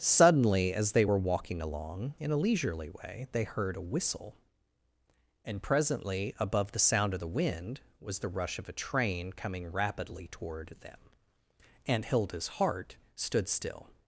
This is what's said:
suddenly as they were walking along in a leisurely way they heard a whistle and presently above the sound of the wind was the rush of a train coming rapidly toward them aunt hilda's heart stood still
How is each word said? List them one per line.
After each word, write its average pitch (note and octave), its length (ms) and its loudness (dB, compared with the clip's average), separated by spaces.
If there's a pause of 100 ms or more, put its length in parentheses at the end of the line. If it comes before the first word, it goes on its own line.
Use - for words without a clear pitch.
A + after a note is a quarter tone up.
suddenly A2 680 8
as G#2 200 0
they A2 120 8
were G2+ 160 4
walking F2+ 420 -2
along D#2+ 600 -6
in D3 100 -4
a D3+ 60 2
leisurely C3+ 520 0
way G2+ 440 -10
they A2+ 100 2
heard G2 320 -2
a - 60 -8
whistle G#2 560 -6 (1040)
and G#2 180 -4
presently B2+ 800 0
above G2+ 320 0
the - 80 -6
sound G#2 340 2
of F2+ 60 -2
the F2 80 -6
wind G#2 540 -4 (180)
was G#2+ 220 -8
the G#2 80 -4
rush F2+ 300 -4
of - 100 -10
a F2 40 -12
train F#2+ 600 -2
coming F#2 340 -6
rapidly F2+ 600 -4
toward E2 500 -10
them - 200 -18 (840)
aunt A2+ 200 0
hilda's G2+ 420 0
heart - 480 -2 (220)
stood - 320 -2
still - 400 -6 (180)